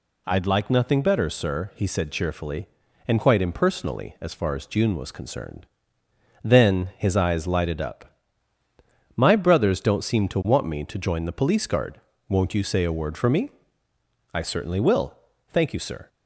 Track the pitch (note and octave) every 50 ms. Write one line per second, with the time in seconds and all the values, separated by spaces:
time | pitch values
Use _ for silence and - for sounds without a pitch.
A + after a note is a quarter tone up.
0 | _ _ _ _ _ F2 F#2 F#2+ F2+ G2 F#2+ G#2 G#2 - B2 B2+ A#2+ - C#3+ C#3
1 | C#3 G3 G3 D#3 F2+ D2+ - - - D#2 C#2+ D2+ F#2 G2+ - - G#2 F2+ - -
2 | E2 D#2 - - F#2 D#2+ C#2+ - D#2 D2 D2 D#2 - _ _ _ _ _ _ _
3 | _ - A#2 A2 - C#3 A#2 G2 F#2 F2 E2+ - F3+ F#2 - - - D#2+ A#1+ G1+
4 | G1+ G#1 - _ - E2 - _ - D#2 C#2+ C#2 - _ - G#2+ A2+ A2+ F#2+ D2
5 | B1+ - - - C#2 B1 - A#1+ - G1+ G1+ - - _ _ _ _ _ _ _
6 | _ _ _ _ _ _ _ _ - G#2+ B2 B2 A#2 G2+ F#2+ F#2 F2+ F#2 - _
7 | - G2 F2 G2+ F2+ F2 E2+ E2 D#2+ F2+ F2 F2 F2 E2+ E2 D2+ D#2 A#1+ - _
8 | - - _ _ _ _ _ _ _ _ _ _ _ _ _ _ _ _ _ _
9 | _ _ _ - B2+ D#3 G#3+ G#3+ E3+ F3 F3 D3 A2 G2 F#2+ - - A2 G2+ F2
10 | - - - A2 G2+ F#2 - G2+ F#2 G2+ B2 C#3+ - E2 D#2 D2 D2 - - G#2
11 | - - E2+ E2 E2 E2 - - C3+ D3 G#3 A3 - - - D2+ A1 G1+ - -
12 | _ _ _ _ _ _ G2 F#2+ F#2 F#2 - G#2 F#2+ - - F#2+ F2 E2+ D#2+ D#2+
13 | D#2 D#2 D#2 - - A#2+ C3 F#3 C4+ C#4+ _ _ _ _ _ _ _ _ _ _
14 | _ _ _ _ _ _ - E2+ E2 - - F2 - E2+ F2 F#2+ A2+ E3+ A#3+ -
15 | C#2 - - _ _ _ _ _ _ _ - E3+ E3 - - F2+ - - B1+ -
16 | - _ _ _ _